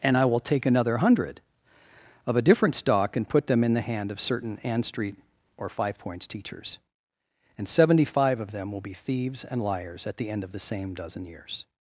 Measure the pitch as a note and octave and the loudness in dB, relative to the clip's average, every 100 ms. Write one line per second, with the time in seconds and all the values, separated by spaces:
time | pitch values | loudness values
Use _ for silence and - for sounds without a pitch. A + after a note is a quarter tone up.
0 | C3+ B2+ C3 A#2+ - C#3+ C3 B2 A#2 A#2 | 4 4 4 2 2 0 4 4 4 2
1 | A3 A3+ E2 - _ _ _ _ _ - | 4 4 2 -8 _ _ _ _ _ -20
2 | - _ - A#2 A#2 A3 G3 - - G#2 | -20 _ 0 2 6 4 4 0 2 2
3 | G2+ B2+ A2 D3 - A#2+ A#2 A#2 A2 A2 | 2 -2 0 0 2 2 2 0 -2 -6
4 | G#2 G2+ - A#2+ A#2 G2+ B2+ A2+ A#2 - | -6 -6 -4 -4 -4 -8 -4 -4 -4 -4
5 | G#2 G2+ _ _ _ - F#2+ - G#2 - | -6 -8 _ _ _ -10 -10 -4 -4 -4
6 | G2 F2 - G#2+ - F2+ - - _ _ | -12 -10 -10 -12 -12 -12 -12 -14 _ _
7 | _ _ _ _ _ - G#2 - D#3+ E3 | _ _ _ _ _ -10 0 4 6 6
8 | C#3+ C#3+ C3+ A#2+ G#2 G#2 G2 G2+ G2 F#2 | 4 2 2 0 -4 -6 -6 -8 -8 -10
9 | - B2+ B2+ C3 - B2 G#2 F#2+ F2+ F2 | -4 -4 -4 -6 -6 -4 -2 -4 -6 -8
10 | - - A2 G#2+ F#2+ G2 - G#2 F#2+ F2+ | -10 -6 -4 -4 -6 -8 -6 -6 -6 -8
11 | E2 G2 F2 D#2+ - - - _ | -10 -10 -12 -14 -12 -12 -12 _